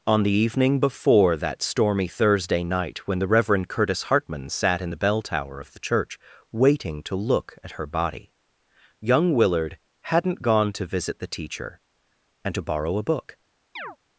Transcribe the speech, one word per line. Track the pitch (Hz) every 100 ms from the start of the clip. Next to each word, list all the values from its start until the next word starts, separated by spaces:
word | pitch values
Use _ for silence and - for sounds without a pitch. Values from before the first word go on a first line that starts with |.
| -
On | 110
the | 104
evening | 101 113 127 131 139
before | 135 - 147 113 92 80
that | 80 67
stormy | - - 107 101 90
Thursday | - 107 101 85 87
night | 87 92 85 - -
when | 92
the | 92
Reverend | 113 110 98 90
Curtis | - 101 92
Hartman | - 139 - 73 67
sat | - 98 90
in | 87
the | 82
bell | 101 110
tower | - 80 69 69
of | -
the | -
church | - 117 - - - - _
waiting | 110 131 147 85 76
to | - 95
look | 110 117 - -
at | -
her | - 73
body, | 80 85 67 - _ _ _ _ _ _ _
young | 107 131 175
Willard | 131 104 85 80 78 _ _
hadn't | - 165 185 -
gone | 120 110 107
to | - 90
visit | 92 - -
the | 92
teacher | - 78 - 58 - _ _ _ _ _ _
and | 98
to | 95
borrow | 85 76 78 98
a |
book. | 107 151 - - _ _ _ - 494 277 _